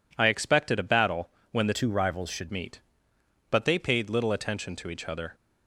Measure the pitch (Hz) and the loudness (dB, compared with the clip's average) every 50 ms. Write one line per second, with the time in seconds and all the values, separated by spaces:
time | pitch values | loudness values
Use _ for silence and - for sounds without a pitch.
0 | _ _ - - 113 110 107 - - - 151 151 - - 120 101 92 101 117 117 | _ _ 0 4 4 4 4 2 2 4 4 4 4 2 -2 -2 2 2 4 4
1 | 113 98 85 85 87 - _ _ _ _ - 117 107 104 104 - 131 120 101 101 | 4 2 0 -4 -6 -10 _ _ _ _ -2 0 2 2 2 0 0 0 2 2
2 | 95 95 82 90 90 87 - - 95 82 98 92 - - - - _ _ _ _ | 2 0 0 -2 -8 -8 -8 -10 -8 -6 -6 -8 -8 -8 -14 -20 _ _ _ _
3 | _ _ _ _ _ _ _ _ _ _ - 110 - 147 165 180 - - 123 120 | _ _ _ _ _ _ _ _ _ _ 0 2 2 2 0 0 2 0 0 0
4 | 107 98 107 120 117 110 104 98 - - 104 98 - 101 87 - - 85 85 - | 0 0 -2 0 0 0 -2 -2 -2 -4 -6 -6 -6 -10 -10 -10 -8 -10 -10 -8
5 | - - 80 82 82 82 - _ _ _ _ _ _ | -8 -8 -8 -6 -8 -10 -12 _ _ _ _ _ _